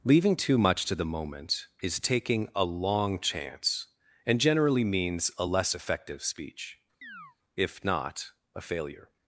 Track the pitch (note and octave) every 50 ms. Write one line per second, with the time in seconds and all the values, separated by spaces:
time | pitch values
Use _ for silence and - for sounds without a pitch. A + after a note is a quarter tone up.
0 | _ B2 C#3+ E3+ E3+ G#3 F#3 - - - C#3 A#2+ G#2 F#2 F2+ - - - F#2+ E2
1 | F2 D#2+ D#2+ D#2+ D#2+ D2 C#2+ C#2+ C#2+ - - - - _ _ _ - F2+ - -
2 | - - C3 A#2+ - - A#2+ A2 A2 - _ G2 F#2+ F2 F2 F2 F2+ G2 G#2 G#2
3 | G#2 G2+ G2 F2+ - - - E2+ C#2+ C2+ B1+ - - - - - - _ _ _
4 | _ _ _ _ _ A#2 A#2 A#2+ C3+ D3+ D#3 D#3 D3+ D3 C3+ B2 A#2 G#2 G2 F#2+
5 | F2+ F2 F2 E2+ E2 - - - F2+ F2 F#2 F#2+ F2+ - - E2+ - - E2+ -
6 | - - D2 C#2 - - - - D2+ - - - - - - _ _ _ _ _
7 | - C6+ C6+ C6+ C6+ C6 _ _ _ _ _ - F#2+ F2 - - - G2 F#2 D#2
8 | C2+ D#2 - - - - _ _ _ _ _ - - - F2 E2 D2+ D2 C#2+ -
9 | - _ _ _ _